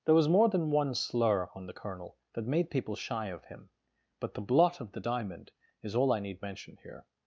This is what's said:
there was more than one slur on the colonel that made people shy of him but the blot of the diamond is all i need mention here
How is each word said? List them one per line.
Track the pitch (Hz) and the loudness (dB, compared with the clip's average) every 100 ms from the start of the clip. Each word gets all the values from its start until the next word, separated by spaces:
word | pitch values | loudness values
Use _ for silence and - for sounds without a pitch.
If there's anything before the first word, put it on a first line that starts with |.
there | - | 6
was | 160 151 | 6 6
more | 180 226 | 6 6
than | - 156 | 4 2
one | 147 143 | 2 0
slur | 123 - 120 117 101 90 | -4 -2 2 4 2 0
on | 95 92 | -8 -10
the | |
colonel | - 104 92 87 _ _ | -8 -8 -8 -10 _ _
that | - 110 | -6 -2
made | 156 170 | -2 0
people | 139 107 101 | -4 -4 -8
shy | - 117 104 | -4 -4 -4
of | 87 - | -8 -12
him | - 92 _ _ _ _ _ | -18 -18 _ _ _ _ _
but | 113 | -8
the | - | -6
blot | 104 131 170 - | 2 4 4 2
of | 110 | -10
the | 110 | -6
diamond | 117 123 104 87 - _ _ _ | -4 -4 -4 -8 -14 _ _ _
is | 110 | -4
all | 113 131 | 0 2
i | 113 | 0
need | 101 92 | -2 -6
mention | 101 95 - - | -8 -8 -12 -16
here | - 67 _ _ | -16 -16 _ _